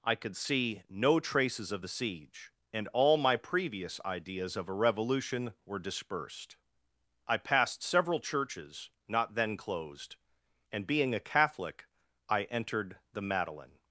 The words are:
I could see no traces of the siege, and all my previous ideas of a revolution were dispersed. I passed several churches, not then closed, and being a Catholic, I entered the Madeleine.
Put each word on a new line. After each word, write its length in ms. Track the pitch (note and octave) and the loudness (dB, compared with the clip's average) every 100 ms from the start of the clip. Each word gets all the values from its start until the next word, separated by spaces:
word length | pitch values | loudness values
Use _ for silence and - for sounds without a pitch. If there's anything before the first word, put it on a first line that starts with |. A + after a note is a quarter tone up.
I 120 | A2+ | 0
could 200 | A2+ A2 | 0 -2
see 480 | F#2 - C3+ A#2+ F#2+ - | -8 -2 0 -2 -6 -10
no 300 | G2 C3 D#3+ | 2 4 4
traces 520 | - C#3 C3 - F#2 | 4 2 2 -2 -6
of 120 | G2 | -6
the 60 | F2+ | -6
siege, 640 | - A#2 F2 D2 - - _ _ | -4 -4 -4 -12 -20 -20 _ _
and 160 | A2 G#2 | -8 -2
all 240 | A#2+ C#3+ D#3 | 4 6 6
my 180 | C3+ | 6
previous 640 | A#2+ - F3+ F3 G2+ F2 - | 2 0 -2 -2 -6 -8 -6
ideas 500 | - F2+ E2 F#2 F#2 | -6 -6 -6 -4 -4
of 140 | G#2 F2+ | -4 -4
a 40 | |
revolution 800 | F#2+ A#2 G#2+ A#2 C3+ - B2 A#2+ - | 2 4 4 0 0 -2 -4 -6 -10
were 140 | - G2 | -8 -6
dispersed. 760 | F#2 - - F2+ C#2+ - - - _ _ _ _ _ _ - | -6 -8 -6 -8 -8 -12 -16 -20 _ _ _ _ _ _ -2
I 100 | A2+ | -2
passed 440 | - C#3 A#2+ - | 2 4 4 0
several 380 | - F3 E3+ D#3 | 2 2 4 -2
churches, 720 | - D3 C3+ F#2 D2 D2+ - _ - | 0 -2 -2 -8 -12 -14 -16 _ -2
not 280 | A2+ A2+ | 0 0
then 220 | G#2+ A2 G2+ | 0 0 -2
closed, 600 | - F2+ D#2 C#2+ - - _ _ _ _ _ | -4 -4 -4 -12 -16 -18 _ _ _ _ _
and 140 | G#2+ | -8
being 300 | F#2+ D3 C3 | 0 2 2
a 40 | G#2+ | 0
Catholic, 680 | - D3 D3+ - E2 - - _ _ _ - | 2 4 4 2 -8 -10 -20 _ _ _ 0
I 140 | G#2 | 0
entered 540 | G2+ A#2+ A2+ A2 F#2+ F#2 _ | 2 -4 -2 -4 -4 -12 _
the 80 | G#2+ | -6
Madeleine. 580 | G2 F#2+ D#2+ D2+ B1+ C#2+ _ | -2 0 -2 -6 -16 _ _